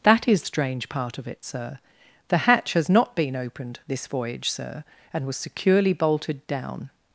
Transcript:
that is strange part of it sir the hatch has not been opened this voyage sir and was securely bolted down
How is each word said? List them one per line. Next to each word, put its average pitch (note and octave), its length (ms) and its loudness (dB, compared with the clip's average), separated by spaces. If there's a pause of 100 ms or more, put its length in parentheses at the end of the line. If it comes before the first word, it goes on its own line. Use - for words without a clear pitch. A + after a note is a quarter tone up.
that A3+ 240 6
is G#3+ 180 4
strange C3 480 -4
part B2 260 -6
of B2+ 100 -10
it - 200 -12
sir B2+ 340 -8 (520)
the F3 200 4
hatch - 240 2
has E3 160 2
not G#3+ 260 4
been C3+ 200 0
opened B2 500 -8
this - 220 -6
voyage B2+ 420 -4
sir C3 340 -8 (300)
and C3+ 140 -2
was C3+ 100 -4
securely F#3+ 560 2
bolted D3+ 540 -2
down C3 420 -6 (240)